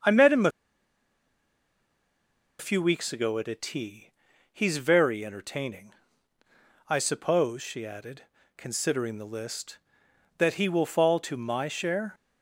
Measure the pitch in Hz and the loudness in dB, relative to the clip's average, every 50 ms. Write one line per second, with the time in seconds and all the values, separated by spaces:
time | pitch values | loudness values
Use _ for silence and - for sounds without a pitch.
0 | - 208 208 226 277 285 294 254 202 165 - _ _ _ _ _ _ _ _ _ | 4 4 6 8 8 8 6 6 2 2 0 _ _ _ _ _ _ _ _ _
1 | _ _ _ _ _ _ _ _ _ _ _ _ _ _ _ _ _ _ _ _ | _ _ _ _ _ _ _ _ _ _ _ _ _ _ _ _ _ _ _ _
2 | _ _ _ _ _ _ _ _ _ _ _ - - - 202 190 170 175 175 - | _ _ _ _ _ _ _ _ _ _ _ -14 -4 -2 -2 2 2 2 0 0
3 | - - 139 113 117 113 110 113 113 - 113 _ - - - 143 117 101 98 110 | -2 -8 -4 -2 -2 0 0 -2 -4 -6 -8 _ -10 -8 -8 -8 -8 -8 -12 -18
4 | - _ _ _ _ _ _ _ _ _ _ - 214 190 156 147 127 151 170 175 | -20 _ _ _ _ _ _ _ _ _ _ -2 -2 0 0 0 2 4 6 6
5 | 160 131 113 104 107 107 101 101 - - - 143 139 131 101 90 98 104 - _ | 6 4 2 -4 -6 -10 -10 -12 -14 -10 -8 -8 -8 -8 -10 -14 -20 -20 -20 _
6 | _ _ _ _ _ _ _ _ _ _ _ _ _ _ _ _ _ - 156 143 | _ _ _ _ _ _ _ _ _ _ _ _ _ _ _ _ _ -2 -2 -2
7 | - - 147 - - - 170 175 151 117 117 127 - - - 123 110 107 104 104 | 0 -2 -4 -2 0 2 2 4 2 2 -2 -8 -12 -10 -10 -10 -10 -10 -12 -14
8 | - 117 139 135 - _ _ _ _ _ _ - - 131 113 - - 160 147 131 | -14 -16 -18 -18 -20 _ _ _ _ _ _ -14 -12 -8 -6 -2 -2 0 0 0
9 | 120 113 110 104 104 104 113 110 113 113 - - - - - _ _ _ _ _ | -2 -4 -6 -10 -12 -10 -10 -10 -8 -8 -10 -12 -12 -14 -18 _ _ _ _ _
10 | _ _ _ _ _ _ _ - 170 165 - - 202 190 175 170 156 - - 170 | _ _ _ _ _ _ _ 0 0 0 2 0 -2 0 2 0 0 0 2 4
11 | 165 165 170 165 - - 147 123 117 117 117 123 139 151 - - - 170 175 196 | 4 4 4 2 -2 -6 -8 -8 -4 -4 -4 -4 -4 -6 -8 -6 -4 -4 -4 -4
12 | 220 208 - _ _ _ _ _ | -6 -10 -14 _ _ _ _ _